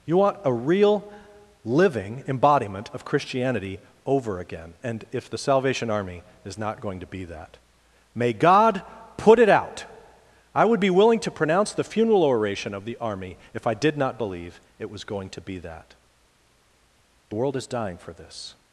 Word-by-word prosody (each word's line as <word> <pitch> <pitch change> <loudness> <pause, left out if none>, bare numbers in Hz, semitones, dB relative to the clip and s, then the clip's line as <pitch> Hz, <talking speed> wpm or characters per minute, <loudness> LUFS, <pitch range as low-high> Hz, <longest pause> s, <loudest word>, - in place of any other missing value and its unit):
You 165 +4 +1
want 200 0 +3
a 135 - +1
real, 195 - +2 0.6
living 120 - 0
embodiment 135 -7 +1
of 125 - -14
Christianity 125 -8 -4 0.3
over 130 -8 -2
again, 85 -2 -14
and 115 -3 -8
if 125 -3 -8
the 115 - -8
Salvation 130 -3 0
Army 90 -5 -6 0.2
is 100 0 -13
not 110 0 -7
going 100 -3 -9
to - - -12
be 95 +1 -12
that, 85 -1 -18 0.6
may 120 +1 0
God 195 - +5 0.4
put 220 +2 +8
it 235 -4 +7
out! - - +2 0.7
I - - +4
would 230 -1 +3
be 200 - +3
willing 220 +5 +5
to - - -5
pronounce 180 +7 +1
the 205 - -3
funeral 220 -4 +2
oration 110 -5 -1
of 100 -1 -10
the 115 +2 -10
Army 95 -6 -8 0.2
if - - -7
I 115 - +1
did 150 +7 0
not 130 -4 -3
believe 85 -5 -9 0.2
it - - -10
was - - -14
going 100 -3 -9
to - - -14
be 95 -1 -12
that. 85 -1 -17 1.4
The 105 - -10
world 135 +5 -3
is 120 - -8
dying 110 -8 -7
for - - -18
this. - - -16
120 Hz, 175 wpm, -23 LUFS, 100-155 Hz, 1.4 s, put